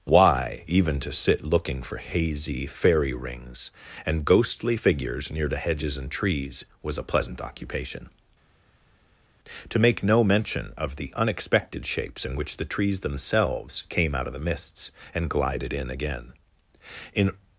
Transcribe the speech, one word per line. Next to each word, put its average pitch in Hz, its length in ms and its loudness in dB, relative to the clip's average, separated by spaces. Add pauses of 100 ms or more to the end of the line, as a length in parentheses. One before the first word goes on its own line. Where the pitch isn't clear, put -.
Why, 69 600 6
even 80 360 2
to 69 100 -6
sit - 320 2
looking 78 400 0
for - 140 -8
hazy 73 680 -2
fairy 73 480 2
rings, 62 560 -8 (340)
and 78 220 0
ghostly 117 500 4
figures 67 600 0
near 76 160 -2
the 73 100 -2
hedges 73 400 -2
and 67 140 -8
trees 71 540 -2 (180)
was 73 160 -2
a 67 40 -8
pleasant 62 380 -2
occupation, - 680 -8 (1600)
to 107 100 2
make 117 240 4
no 110 200 6
mention 98 540 0
of 69 200 -6
the 73 180 -8
unexpected - 720 0
shapes - 400 -4
in 65 100 -4
which 73 220 -4
the - 80 -4
trees 101 340 0
themselves 69 880 0
came 80 260 0
out 65 140 -2
of 64 60 -8
the 67 60 -8
mists - 520 -2 (220)
and 85 160 -2
glided 65 420 -2
in 67 180 -4
again. 64 440 -6 (800)
In 98 180 4 (260)